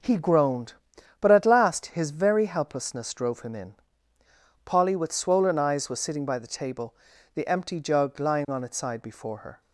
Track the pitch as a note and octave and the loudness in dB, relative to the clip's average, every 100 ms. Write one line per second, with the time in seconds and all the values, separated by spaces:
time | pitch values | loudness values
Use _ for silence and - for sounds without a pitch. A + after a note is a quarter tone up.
0 | - A3 F3+ E3 C#3+ B2 A#2 - _ - | 0 0 4 4 4 0 -8 -18 _ -20
1 | _ _ G3+ G#3 A3 A#3+ G3+ - - F3 | _ _ 6 8 8 6 4 0 -8 -4
2 | D3+ D3+ G3 G#3+ G#3 F3 C#3+ C3 - B2 | -4 0 2 2 0 -2 -4 -6 -8 -8
3 | A2+ - B2 A#2+ A#2+ A2+ F#2 - _ _ | -10 -4 -4 -4 -10 -10 -12 -16 _ _
4 | _ _ _ _ _ _ - F3+ F#3 F#3+ | _ _ _ _ _ _ 0 2 2 0
5 | D#3+ - - F#3 F#3+ D#3 C#3+ C#3+ - B2+ | -4 -4 0 2 2 2 0 -2 -4 -6
6 | - D3+ C#3 B2+ A#2 - C3+ B2 A#2 _ | -6 -4 -4 -6 -8 -8 -8 -6 -10 _
7 | _ _ _ - - F3+ - E3+ D3 D3 | _ _ _ -8 -2 -2 -2 -8 0 2
8 | C#3+ - D3 D3+ C#3+ C3 B2 - C3 A#2 | 2 -2 -2 -2 -2 -6 -6 -8 -8 -8
9 | A2+ - A2+ G#2+ - - _ | -12 -12 -10 -10 -14 -20 _